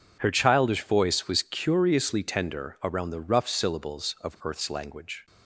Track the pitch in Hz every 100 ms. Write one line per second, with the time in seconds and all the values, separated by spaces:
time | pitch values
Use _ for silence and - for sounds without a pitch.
0 | _ _ 107 - 135 135 123 104 - 104
1 | 90 - - 87 - - - 175 180 147
2 | - 110 92 98 87 76 69 - 92 90
3 | 87 82 82 120 - - 101 82 76 73
4 | - - - - 80 78 - 73 73 76
5 | 82 - - _